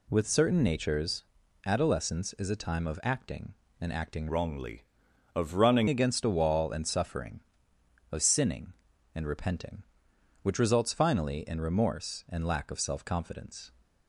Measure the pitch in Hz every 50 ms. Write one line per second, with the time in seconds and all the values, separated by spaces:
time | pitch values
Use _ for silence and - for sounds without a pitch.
0 | _ - 110 107 104 - - - 156 170 175 175 131 87 78 - - 80 76 76
1 | 78 85 - - _ _ _ _ _ _ _ _ - 98 101 123 156 160 107 80
2 | - - 82 82 90 - - - 101 92 107 107 - 87 82 82 82 78 78 -
3 | - 120 131 - - - 73 71 71 - - _ _ _ _ _ 87 87 - 82
4 | 80 - - 82 78 78 76 82 87 82 76 69 64 58 57 55 _ _ _ _
5 | _ _ _ _ _ _ _ 87 85 73 85 95 110 120 123 120 110 - 143 120
6 | 127 127 - - - 117 95 82 80 78 78 80 80 73 60 78 80 - - 87
7 | 82 - - 65 62 53 - - _ _ _ _ _ _ _ _ _ _ _ _
8 | _ _ - 78 - - - - 143 101 67 55 - - - _ _ _ _ _
9 | _ _ _ 85 78 73 73 - - 98 90 82 - - - 98 - _ _ _
10 | _ _ _ _ _ _ _ _ _ 98 - - 120 104 120 120 117 - - -
11 | 156 170 147 92 76 71 71 76 - - 82 80 80 80 87 104 117 92 57 -
12 | - - - - - - 85 85 80 85 82 - - - 76 - - - 73 69
13 | - - 90 85 82 - - - - - - - - - _ _ _ _ _ _
14 | _